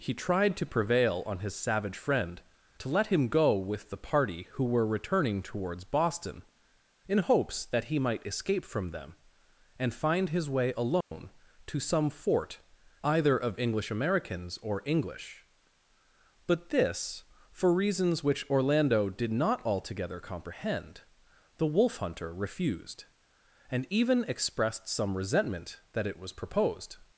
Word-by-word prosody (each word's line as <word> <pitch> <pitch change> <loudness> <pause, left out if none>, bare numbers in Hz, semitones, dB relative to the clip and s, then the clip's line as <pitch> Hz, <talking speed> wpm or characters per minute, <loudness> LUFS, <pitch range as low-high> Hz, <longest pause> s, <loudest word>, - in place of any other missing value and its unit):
He 130 - -3
tried 185 - +3
to - - -1
prevail 120 +1 +3
on 100 -4 -4
his 100 -1 -5
savage 105 -5 -1
friend 125 -12 -1 0.4
to 130 - -7
let 210 +9 +3
him 170 - +3
go 155 +1 +5
with 100 +2 -5
the 100 - -9
party 110 - 0
who 135 - -2
were 120 -2 +3
returning 110 - 0
towards 90 -3 -7
Boston, 165 - -1 0.6
in 200 +2 +4
hopes 185 - +2
that 120 -1 -1
he 155 +2 -1
might 120 -5 -1
escape 190 - -1
from 95 -6 -5
them, - - -12 0.6
and 125 -2 -1
find 165 +8 +1
his 165 -2 -1
way 130 -1 +1
alone 120 - -2 0.4
to 145 - -3
some 155 +1 +2
fort 145 0 -1 0.4
either 150 -2 +4
of 120 -3 -3
English 115 -3 -1
Americans 105 - -1
or 105 -3 -4
English 155 0 -3 1.0
but 175 0 0
this, - - +1 0.3
for 180 -1 +3
reasons 185 -3 +2
which 145 -1 0
Orlando 135 -6 +4
did 115 +4 -3
not 220 - +1
altogether 100 -4 -3
comprehend, - - -7 0.6
the 160 - +3
Wolf 220 +10 +3
hunter 85 0 -6
refused, 95 +3 -4 0.6
and 125 0 -2
even 240 +3 +4
expressed 110 - -1
some 100 -4 -1
resentment 95 0 -1
that - - -1
it - - -6
was - - -10
proposed. - - -2
130 Hz, 145 wpm, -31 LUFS, 105-165 Hz, 1.0 s, go